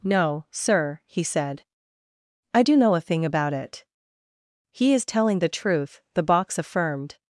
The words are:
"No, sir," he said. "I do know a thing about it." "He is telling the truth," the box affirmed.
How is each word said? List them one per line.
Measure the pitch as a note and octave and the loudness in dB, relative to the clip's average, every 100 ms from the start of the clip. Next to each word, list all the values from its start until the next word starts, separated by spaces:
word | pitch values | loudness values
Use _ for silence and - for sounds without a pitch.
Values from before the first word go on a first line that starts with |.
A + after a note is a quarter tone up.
"No, | F#3+ G3 D#3+ D3 - | 0 0 0 -2 -10
sir," | - - G3 D3 D3 | -6 0 0 0 -8
he | _ - | _ -6
said. | E3 D#3+ C#3+ C#3 _ _ _ _ _ _ _ _ _ | -2 -4 -4 -8 _ _ _ _ _ _ _ _ _
"I | A#3 | 2
do | B3 D4 | 4 4
know | A3+ | 4
a | E3+ | 2
thing | - E3 | 0 -2
about | D#3+ D#3 D3 | 0 -2 -2
it." | C#3 B2+ - _ _ _ _ _ _ _ _ _ | -4 -8 -16 _ _ _ _ _ _ _ _ _
"He | - B3+ | -2 2
is | C4 - | 2 0
telling | A3 A3 F#3+ | 0 0 2
the | E3 | -2
truth," | - G#3 E3 C#3+ - _ | -2 -2 -2 -2 -12 _
the | - | -4
box | D#3+ F3 F#3+ - | 0 0 0 -8
affirmed. | - F#3 E3 C#3 C#3 - _ | -6 -4 -2 -4 -10 -16 _